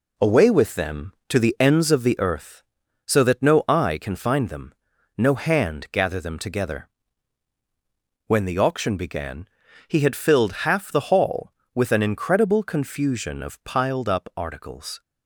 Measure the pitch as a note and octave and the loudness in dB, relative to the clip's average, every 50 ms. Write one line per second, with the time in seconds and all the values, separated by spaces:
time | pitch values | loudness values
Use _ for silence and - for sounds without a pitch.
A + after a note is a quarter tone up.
0 | _ _ _ _ G#2+ G#2+ G#2 C3+ G3+ A#3+ A3+ D#3 A2 - - - D#2 D2+ D2+ D2 | _ _ _ _ 2 4 6 6 6 6 6 4 2 2 0 -6 -4 -4 -6 -8
1 | D#2 F#2+ _ _ _ _ - B2+ A2 A#2 - _ C3 C#3 D3+ D#3+ E3 D3+ D#3+ C3 | -10 -12 _ _ _ _ 0 2 2 2 2 _ 4 4 4 4 4 2 2 2
2 | A#2 B2 - - G2 F2+ E2 D2+ - - - - _ _ _ _ _ _ _ _ | 2 0 0 0 0 -2 -2 -4 -8 -20 -20 -20 _ _ _ _ _ _ _ _
3 | _ - - D3 B2+ B2 B2 _ C3 C#3+ D#3 D3 - - C#3 E3 C#3+ F#2 D#2 D#2 | _ 0 2 4 4 4 2 _ 4 4 4 4 4 2 0 2 2 0 -2 -4
4 | - G#2 F#2 - - A#2 C3 D3 B2 F2+ D#2+ C#2+ C2 C2+ _ _ _ _ _ _ | -6 -8 -8 -4 -2 -2 -2 0 -2 -4 -6 -12 -14 -16 _ _ _ _ _ _
5 | _ _ _ - A2 C3+ C#3+ - - D#3+ E3 D3+ A2 E2 D#2 D2 D2+ _ - G2 | _ _ _ 0 0 0 0 0 0 0 0 0 0 -2 -4 -8 -14 _ -2 -2
6 | F#2+ F#2 F#2 F#2 D#2+ E2+ D#2+ D#2+ - G2 E2 G2+ F#2+ D#2 D2 C2 - _ _ _ | -2 -2 -4 -6 -6 -8 -10 -8 -10 -8 -6 -6 -4 -4 -6 -10 -12 _ _ _
7 | _ _ _ _ _ _ _ _ _ _ _ _ _ _ _ _ _ _ _ _ | _ _ _ _ _ _ _ _ _ _ _ _ _ _ _ _ _ _ _ _
8 | _ _ _ _ _ _ A2 G#2+ G2 F#2 F2 F2+ G#2+ D#3+ - - - C3+ G#2 E2+ | _ _ _ _ _ _ 0 0 0 -2 0 0 0 0 0 -2 -6 -4 -4 -4
9 | F2 D#2+ - D#2+ C#2+ C2+ C2 D2+ F2+ _ _ _ _ _ - - _ _ - D#3 | -6 -8 -8 -8 -8 -8 -12 -14 -16 _ _ _ _ _ -20 -20 _ _ 0 2
10 | C#3 C#3 - - - - D3+ C3 A2+ G2 F2+ - - D#3 F3 G3 - - - D3 | 2 0 0 0 2 4 4 4 4 0 -2 -4 -2 -2 -2 -2 -4 -2 -2 -2
11 | - - F#3+ G3 D3+ - - - - _ _ _ _ _ _ B2 B2 - A#2 G#2+ | 0 2 2 2 2 0 -4 -8 -10 _ _ _ _ _ _ -2 2 2 2 2
12 | G#2+ G#2 G#2 - - - F3 G3+ A3+ F#3 G#3 A3 G3+ - - D3+ C3+ - - - | 2 0 -2 -4 -2 0 2 2 2 2 2 0 0 -2 -4 -4 -4 -6 -4 -4
13 | C#3+ C#3 B2+ A2 - D#2 C#2+ C#2 C2+ D2 - _ _ - - C3 B2+ C3+ C3+ C3 | -2 -2 -2 -4 -6 -8 -8 -8 -8 -10 -12 _ _ -4 -2 -2 -2 0 -4 -4
14 | A#2+ G#2 F#2+ F#2 _ - _ - F2 E2 - - - C#2+ B1 C#2 - - - - | -2 -2 -2 -2 _ -8 _ -8 -8 -8 -8 -12 -14 -16 -16 -14 -14 -14 -16 -16
15 | _ _ _ _ _ | _ _ _ _ _